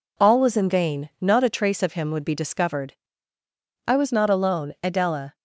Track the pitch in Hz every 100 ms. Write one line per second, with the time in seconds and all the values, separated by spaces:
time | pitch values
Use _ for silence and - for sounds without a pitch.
0 | _ _ 202 247 262 220 190 185 170 143
1 | 147 _ 190 226 254 - 202 202 180 175
2 | 151 156 147 151 156 - 170 147 135 _
3 | _ _ _ _ _ _ _ _ - 269
4 | 285 226 208 190 190 175 147 - 185 185
5 | 180 151 139 _